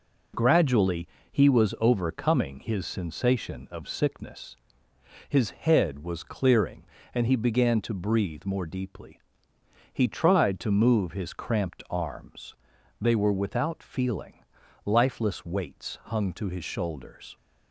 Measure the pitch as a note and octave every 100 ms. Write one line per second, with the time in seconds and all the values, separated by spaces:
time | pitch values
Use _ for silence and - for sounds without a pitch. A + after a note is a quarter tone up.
0 | _ _ _ - A#2 E3 D3 A#2+ F#2+ E2+
1 | F2 _ _ - C#3+ B2 G#2+ A2+ A2+ G#2+
2 | E2+ - - D#3 D2+ C#2 - G#2 - -
3 | F2 - B2 B2+ - D2 C#2 E2+ D2+ -
4 | C#3+ - - - - - _ _ _ _
5 | _ - - C#3+ A2 - D#3+ D#3 F2 C#2+
6 | E2 E2+ - - C3 A#2+ D#2 - - -
7 | - B2 A#2 B2+ A#2+ A2+ A#2+ A#2 - G2+
8 | G2 A2+ F#2+ D#2 G2 F#2+ E2+ F#2 F#2+ -
9 | A2+ - _ _ _ _ _ _ _ -
10 | B2 - E3+ F#3+ A2+ F#2+ A2 G2+ A#2 A#2
11 | F2 F#2 F2 - - A2 F#2 - - F2+
12 | D#2 A1+ A#1 - - _ _ _ _ _
13 | A2+ A2+ G#2 G2 G2 A#2 D3+ - - -
14 | B2 F#2 A1 _ _ _ _ _ - A2
15 | C3 - A2 - F2 G2 D#2+ - - -
16 | - A2 G2 - G2+ F2+ - - F2 D2+
17 | G#1+ - - - _ _ _